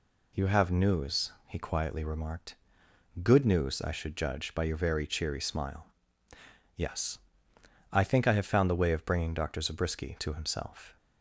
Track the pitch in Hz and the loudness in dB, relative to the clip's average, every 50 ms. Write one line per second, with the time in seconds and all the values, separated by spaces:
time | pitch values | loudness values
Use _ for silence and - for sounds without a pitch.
0 | _ _ _ _ _ _ _ - 95 95 101 104 95 87 90 87 95 101 95 80 | _ _ _ _ _ _ _ 0 0 4 4 4 4 4 4 4 4 4 2 2
1 | 71 69 - - - - - - _ _ - - - - - 80 80 - - 78 | -2 -4 -4 -4 -4 -6 -10 -20 _ _ -10 -10 -6 -2 -2 -2 -2 -2 -4 -6
2 | 78 78 78 80 80 78 80 85 _ - - _ _ _ _ _ _ _ _ _ | -6 -4 -4 -4 -6 -6 -8 -8 _ -16 -20 _ _ _ _ _ _ _ _ _
3 | _ _ _ 92 87 - 123 143 135 113 92 85 69 67 - - - 76 73 - | _ _ _ -2 6 6 6 8 8 6 4 4 2 0 -4 -4 -4 -6 -6 -6
4 | - 78 76 - 78 69 65 76 76 - - 80 80 80 78 78 87 82 80 78 | -8 -8 -6 -4 -4 -4 -4 -6 -8 -6 -4 -2 -2 -2 -2 0 0 0 0 -2
5 | 76 - - - 85 76 71 67 - - - 78 71 69 73 76 - - _ _ | -2 -4 -4 -4 -4 -4 -4 -4 -6 -6 -4 -4 -6 -6 -8 -14 -18 -20 _ _
6 | _ _ _ _ _ _ - - - - - _ _ _ _ - 85 - - - | _ _ _ _ _ _ -20 -20 -20 -20 -20 _ _ _ _ -6 -6 -6 -4 -6
7 | - - - - _ _ _ _ _ _ _ - - - _ _ _ _ - 98 | -8 -8 -8 -12 _ _ _ _ _ _ _ -20 -20 -20 _ _ _ _ 2 2
8 | 98 - - 127 120 123 107 104 95 - - 104 95 90 87 85 90 85 80 78 | 4 4 2 4 4 4 2 2 2 2 2 2 4 4 2 2 2 2 2 0
9 | - - 90 87 82 82 82 - 78 73 - - 78 - 80 - 90 87 - - | 0 0 0 0 0 -2 -2 -2 -4 -4 -4 -4 -4 -4 -2 -2 -2 -2 -2 -6
10 | - 67 - - - - 73 78 78 - - - - - - - - - - _ | -8 -10 -8 -8 -6 -6 -6 -4 -6 -4 -4 -6 -6 -10 -14 -18 -20 -20 -20 _
11 | _ _ _ _ | _ _ _ _